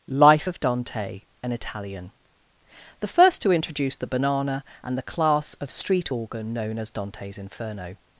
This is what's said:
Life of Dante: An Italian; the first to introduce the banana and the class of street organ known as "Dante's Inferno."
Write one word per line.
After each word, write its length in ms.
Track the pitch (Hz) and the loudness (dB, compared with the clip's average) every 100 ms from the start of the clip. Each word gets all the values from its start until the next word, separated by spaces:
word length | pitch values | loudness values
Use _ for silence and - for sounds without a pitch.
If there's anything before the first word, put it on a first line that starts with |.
| - | -6
Life 400 | 135 147 151 - | 6 8 8 2
of 140 | - | -2
Dante: 640 | 131 123 120 117 101 98 _ _ | -2 -2 -4 -6 -6 -10 _ _
An 100 | 127 | -6
Italian; 600 | 120 - 107 101 95 90 _ _ _ _ _ _ - - _ | -4 -6 -8 -8 -10 -12 _ _ _ _ _ _ -20 -20 _
the 80 | 202 | -2
first 340 | - 370 - | 6 6 6
to 100 | 202 | 2
introduce 440 | 175 - 147 139 - | 2 2 -2 -2 -2
the 100 | - | -4
banana 580 | 127 139 139 139 135 - - | 0 0 0 -2 -4 -8 -16
and 140 | 131 127 | -6 -6
the 40 | |
class 520 | - - 156 151 - - | -4 0 2 4 2 -2
of 140 | 135 | -2
street 420 | - - 185 - | 0 2 2 0
organ 420 | 120 113 113 110 | -4 -4 -8 -6
known 260 | 117 110 110 | -4 -4 -4
as 120 | 110 | -6
"Dante's 480 | - 101 - 101 101 | -6 -8 -8 -12 -10
Inferno." 580 | 98 - 113 104 90 98 _ | -12 -8 -8 -8 -10 -12 _